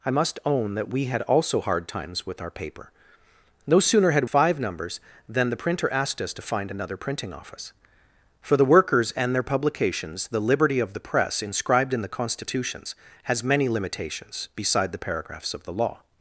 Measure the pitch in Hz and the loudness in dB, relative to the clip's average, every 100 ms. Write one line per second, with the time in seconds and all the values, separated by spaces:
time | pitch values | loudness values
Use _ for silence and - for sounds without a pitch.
0 | 139 135 165 - 147 139 107 101 104 131 | 0 0 0 -2 0 0 0 -4 -2 -2
1 | 131 120 - 139 156 117 104 87 90 - | -2 -2 2 2 4 -2 0 -2 -2 -8
2 | 76 87 - 90 85 - 78 - - _ | -8 -8 -8 -8 -10 -8 -10 -10 -20 _
3 | _ _ _ _ _ _ - 165 - 220 | _ _ _ _ _ _ 4 4 6 6
4 | 185 147 131 143 160 156 110 82 85 - | 6 4 4 4 4 2 -4 -4 -8 -10
5 | - - - 117 123 113 170 170 151 135 | -16 -20 -4 0 0 0 -2 0 0 0
6 | 139 - 95 - - 107 98 101 90 95 | -2 -4 -6 -8 -4 -4 -4 -6 -6 -6
7 | - 143 101 76 - - - _ _ _ | -6 -6 -8 -12 -16 -16 -18 _ _ _
8 | _ _ _ _ - 139 135 175 185 123 | _ _ _ _ 2 4 8 8 8 2
9 | 113 - 123 127 - 135 147 - 110 - | 2 -2 0 0 0 0 -2 0 -2 -2
10 | 80 85 - 110 107 139 151 135 104 101 | -8 -8 -4 -2 2 4 4 2 -2 -6
11 | - 139 95 - 107 101 - 127 131 127 | -2 0 0 -4 -4 -4 2 2 2 -2
12 | 98 - 120 - - 131 123 - - - | -4 -4 -4 -6 -4 -4 -6 -8 -14 -16
13 | - - - 117 123 143 135 113 95 - | -20 -12 -4 -2 2 2 4 0 -2 -4
14 | 80 - - - - - 104 104 95 90 | -6 -8 -10 -14 -12 -6 0 2 0 -4
15 | - 82 - 78 - 78 - 90 117 - | -4 -6 -6 -12 -10 -10 -8 -2 -2 -4
16 | _ _ | _ _